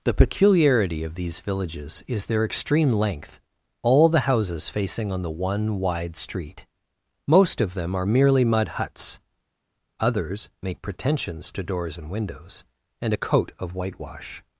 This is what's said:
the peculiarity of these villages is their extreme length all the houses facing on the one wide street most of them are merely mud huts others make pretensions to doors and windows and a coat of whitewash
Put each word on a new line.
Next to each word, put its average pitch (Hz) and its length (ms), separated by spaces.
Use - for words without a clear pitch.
the 113 120
peculiarity 131 880
of 80 100
these 87 280
villages 82 640
is 107 180
their 110 180
extreme 151 480
length 104 480
all 139 260
the 156 120
houses 107 460
facing 104 440
on 92 100
the 87 80
one 98 500
wide 85 360
street - 500
most 170 340
of 90 140
them 90 180
are 92 140
merely 135 360
mud 113 380
huts - 380
others 104 480
make 92 180
pretensions 95 680
to 95 120
doors 87 360
and 76 100
windows 92 560
and 113 140
a 104 80
coat - 400
of 90 160
whitewash 92 680